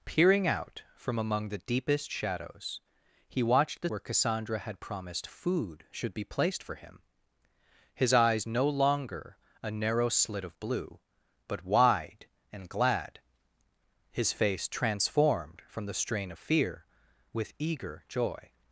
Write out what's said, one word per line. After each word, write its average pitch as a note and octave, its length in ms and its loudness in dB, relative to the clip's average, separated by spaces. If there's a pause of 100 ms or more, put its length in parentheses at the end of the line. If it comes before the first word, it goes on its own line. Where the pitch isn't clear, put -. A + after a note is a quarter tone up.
Peering F#3+ 420 4
out G2 340 -2 (140)
from A#2 240 -2
among G#2+ 300 0
the G2 100 -4
deepest C3+ 520 -2
shadows, - 720 -6 (480)
he B2+ 140 0
watched B2+ 380 2
the - 80 -2
where G#2+ 120 -2
Cassandra A2 600 -2
had G#2 200 -8
promised F2+ 460 -8
food B2 640 -2
should - 240 -6
be G#2 100 -4
placed E3 380 -2
for - 140 -10
him, - 260 -18 (920)
his B2 200 2
eyes A#2 320 4
no A#2+ 220 0
longer C#3 680 0 (240)
a G#2+ 80 -4
narrow A2+ 380 0
slit G#2 360 0
of F2 160 -12
blue, A2 400 -4 (480)
but G2 160 -4
wide G2+ 640 4 (260)
and F#2+ 180 -10
glad, G#2 500 0 (920)
his A#2 200 0
face G2+ 360 0
transformed G#2+ 1000 0
from G#2 180 -6
the G2 80 -6
strain G2 360 -4
of E2+ 80 -10
fear G#2+ 500 -2 (460)
with A2 260 -4
eager A#2+ 500 -6
joy. A#2 440 -4 (200)